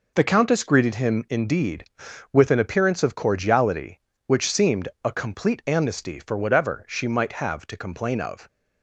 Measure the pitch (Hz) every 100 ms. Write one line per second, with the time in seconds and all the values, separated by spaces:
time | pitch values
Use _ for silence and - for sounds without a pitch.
0 | _ - 151 202 226 240 - 139 120 104
1 | 123 110 - 117 110 170 117 80 - _
2 | - - - 135 131 123 110 196 190 180
3 | 135 - 113 98 95 120 117 80 64 -
4 | _ _ - 131 - - 202 101 87 _
5 | 117 - 117 101 214 240 - 160 143 -
6 | - 73 - 107 104 135 127 71 - -
7 | 120 117 117 - 123 78 - - 95 90
8 | 117 120 64 50 - _ _ _